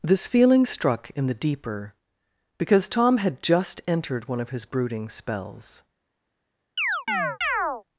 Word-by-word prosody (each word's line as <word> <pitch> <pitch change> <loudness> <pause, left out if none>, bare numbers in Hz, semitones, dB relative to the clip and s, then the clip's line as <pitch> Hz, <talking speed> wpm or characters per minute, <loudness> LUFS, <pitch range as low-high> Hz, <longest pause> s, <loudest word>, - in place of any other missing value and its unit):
This 190 +3 +3
feeling 255 +1 +6
struck 125 - -1
in 140 -2 -3
the 130 - -2
deeper 110 -7 -5 0.6
because 195 +3 +3
Tom 245 +1 +4
had 190 -10 -3
just 175 +2 +1
entered 145 -8 -3
one 125 -2 -4
of 120 +1 -8
his 125 -3 -7
brooding 120 -4 -4
spells. - - -9
140 Hz, 120 wpm, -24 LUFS, 120-190 Hz, 0.6 s, feeling